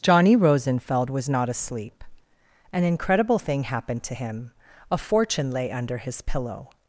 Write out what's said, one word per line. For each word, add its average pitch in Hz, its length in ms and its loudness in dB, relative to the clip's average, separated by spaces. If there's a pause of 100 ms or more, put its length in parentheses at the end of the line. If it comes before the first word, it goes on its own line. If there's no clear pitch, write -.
Johnny 180 340 6
Rosenfeld 135 760 2
was 135 180 -4
not 127 180 0
asleep. 120 560 -8 (720)
An 180 100 0
incredible 190 540 2
thing 139 280 -2
happened 117 400 -4
to - 100 -10
him. 117 400 -8 (400)
A 180 60 0
fortune 214 560 0
lay 127 180 -4
under 123 280 -6
his 117 220 -8
pillow. 120 460 -4 (220)